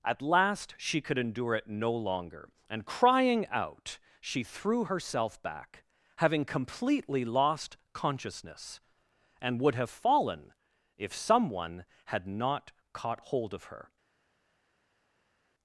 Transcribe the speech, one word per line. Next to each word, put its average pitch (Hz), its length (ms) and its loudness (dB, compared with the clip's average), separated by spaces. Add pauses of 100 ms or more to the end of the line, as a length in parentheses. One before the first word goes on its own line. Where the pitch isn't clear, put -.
At - 180 0
last 185 560 2
she - 220 -2
could 135 200 0
endure 117 340 0
it 110 140 -2
no 110 240 0
longer, 92 600 -4 (180)
and, 110 160 -4
crying 247 640 4
out, - 520 -4 (200)
she - 240 -4
threw 220 420 -2
herself 143 600 -2
back, 78 400 -10 (340)
having 156 280 4
completely 147 800 0
lost 135 500 2 (180)
consciousness, - 840 -6 (640)
and 123 180 -2
would 135 160 4
have 123 160 -2
fallen, 139 600 0 (440)
if 98 160 -8
someone 90 720 2 (220)
had 95 200 -4
not 120 440 -4 (220)
caught 117 280 -6
hold 113 320 -4
of 95 120 -10
her. - 260 -16 (1700)